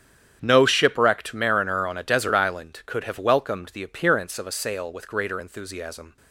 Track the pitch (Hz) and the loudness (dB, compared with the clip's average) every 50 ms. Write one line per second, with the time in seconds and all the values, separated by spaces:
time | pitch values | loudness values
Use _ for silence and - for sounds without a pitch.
0 | _ _ _ _ _ _ _ _ - 113 127 131 135 - - - 156 135 - - | _ _ _ _ _ _ _ _ 2 6 6 8 8 6 4 4 4 2 4 4
1 | 117 117 104 - - - - 110 113 113 110 104 98 95 95 95 95 92 90 90 | 4 4 4 2 -4 -12 -6 -2 0 2 2 2 0 0 -2 -2 -2 -4 -6 -8
2 | 92 - 120 127 110 - 107 98 95 95 90 87 82 82 80 - - - - 117 | -2 0 0 0 2 2 2 2 2 2 -2 -6 -14 -16 -18 -20 -14 -8 -8 -6
3 | - 110 104 - 95 117 127 139 - - 107 92 90 - - 101 95 - - - | -6 -6 -10 -2 2 4 4 4 2 -2 -6 -6 -8 -12 -12 -12 -12 -12 -8 -2
4 | - 175 160 113 90 87 - - 95 92 - - - 117 104 92 90 85 85 87 | 2 2 2 2 0 -6 -10 -10 -8 -8 -8 -6 -6 -4 -4 -4 -6 -8 -10 -12
5 | - - 113 107 101 98 95 92 87 90 - 107 98 92 92 87 85 82 80 - | -12 -4 -4 -2 -2 -2 -6 -8 -8 -10 -12 -14 -12 -10 -10 -10 -10 -10 -12 -14
6 | 82 82 _ _ _ _ | -16 -20 _ _ _ _